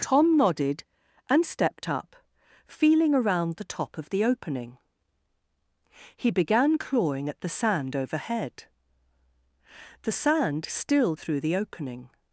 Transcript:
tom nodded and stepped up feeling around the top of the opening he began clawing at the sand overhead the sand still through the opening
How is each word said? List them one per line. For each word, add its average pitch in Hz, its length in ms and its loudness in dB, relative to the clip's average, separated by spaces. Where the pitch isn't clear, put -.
tom 311 340 4
nodded 156 480 2
and 311 160 4
stepped - 420 -2
up - 280 -6
feeling 311 480 4
around 180 440 0
the - 120 -14
top - 300 -6
of 151 100 -12
the 196 160 0
opening 131 540 -4
he 240 140 0
began 233 480 2
clawing 147 500 -2
at - 120 -10
the 170 140 -6
sand 143 400 -2
overhead 151 720 -6
the 226 100 -4
sand 208 540 0
still 254 500 0
through 151 280 -4
the 156 140 -2
opening 131 540 -8